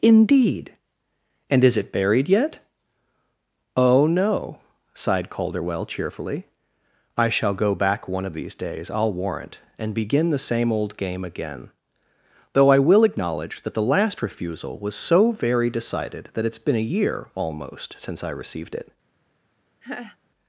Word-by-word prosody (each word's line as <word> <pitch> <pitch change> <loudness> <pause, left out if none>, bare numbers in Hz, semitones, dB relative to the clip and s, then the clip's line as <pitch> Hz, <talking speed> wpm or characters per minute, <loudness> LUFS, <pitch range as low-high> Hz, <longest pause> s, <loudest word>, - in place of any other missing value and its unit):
"Indeed! 225 - +6 0.8
And 130 -2 +5
is 125 -3 +6
it 100 - -2
buried, 105 - +2
yet?" 245 +12 +2 1.1
"Oh, 130 +3 +6
no," 190 +6 0 0.3
sighed - - -1
Calderwell, - - -4
cheerfully. - - -6 0.7
"I 115 0 +3
shall 100 -2 +1
go 100 +1 0
back 100 +2 0
one 95 0 -4
of 95 - -6
these 80 - -8
days, - - -7
I'll 110 0 0
warrant, 95 0 -6 0.2
and 110 -1 -5
begin 140 +11 +1
the 145 - +1
same 120 -2 0
old 105 -1 -2
game 95 -2 -5
again; 75 -6 -9 0.8
though 135 0 +6
I 135 0 +8
will 185 +11 +7
acknowledge 85 - -1
that - - -7
the 110 - 0
last 175 - +1
refusal 85 -6 -6
was 105 0 -4
so 205 +8 +4
very 120 - +1
decided 115 -1 -5
that 110 - -2
it's 115 - -3
been 145 -5 0
a 110 +1 -2
year, - - -1
almost, 75 -4 -7
since - - -7
I - - -5
received - - -8
it. - - -10
115 Hz, 145 wpm, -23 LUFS, 100-145 Hz, 1.1 s, I